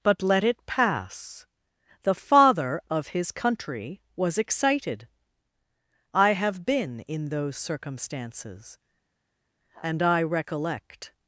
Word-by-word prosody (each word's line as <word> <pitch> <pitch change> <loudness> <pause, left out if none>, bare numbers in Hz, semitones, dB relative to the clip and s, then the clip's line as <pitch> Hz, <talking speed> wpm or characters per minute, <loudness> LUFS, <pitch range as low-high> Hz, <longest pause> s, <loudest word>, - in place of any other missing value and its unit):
But 205 -2 +3
let 195 +1 +4
it 235 +1 0
pass; - - -2 0.6
the 195 -1 +2
Father 230 - +6
of 155 -2 -3
his 175 -1 -3
Country 175 - -4
was 180 -1 -1
excited. 220 - 0 1.1
I 200 +2 +6
have 195 -3 -3
been 235 - -1
in 150 +4 -7
those 145 -2 -4
circumstances, 125 - -8 1.0
and 160 +1 -2
I 175 -1 +4
recollect. 160 -1 -5
170 Hz, 105 wpm, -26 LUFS, 145-205 Hz, 1.1 s, Father